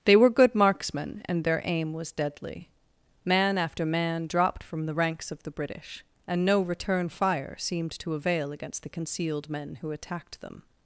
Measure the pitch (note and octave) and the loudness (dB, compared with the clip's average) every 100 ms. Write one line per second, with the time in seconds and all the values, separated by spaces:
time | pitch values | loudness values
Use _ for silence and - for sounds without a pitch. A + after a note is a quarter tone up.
0 | - G3+ B3 A#3 B3+ G#3+ G3 G3 - D3 | 8 8 8 8 6 8 4 4 -6 -6
1 | D3+ G#3 - F3 D#3+ E3 - E3 D#3 D#3+ | -8 -10 -2 0 0 0 0 -2 -2 -6
2 | D#3+ - D3 D3 - - F3+ _ _ _ | -8 -4 -4 -4 -12 -12 -16 _ _ _
3 | _ _ F3+ F#3 G3 G3 E3 - D#3+ E3 | _ _ 0 2 2 0 -2 -2 -2 0
4 | E3 E3 E3 F3 F3+ - - D#3+ D#3+ D#3 | 0 -2 -2 2 2 0 -10 -6 -4 0
5 | E3 D#3+ - D3+ - C#3+ C#3+ - - - | -2 -2 -10 -10 -10 -8 -8 -8 -14 -18
6 | _ _ - F3+ F#3 G3+ F3 F3 - F#3 | _ _ -4 0 4 2 2 -4 0 0
7 | F3 - F#3+ D#3+ C3+ - - F3 E3 - | -2 0 0 0 -4 -8 -4 -4 -4 -6
8 | E3+ D#3 F3 E3+ C#3+ D3 D#3 - E3 - | -6 -2 0 0 -2 -6 -10 -10 -10 -8
9 | D#3+ - E3 D3+ D3 D3+ D3 D3+ D#3 D3+ | -8 -4 -4 -4 -6 -8 -8 -10 -8 -8
10 | - F3 - - - - _ _ | -8 -10 -10 -16 -16 -16 _ _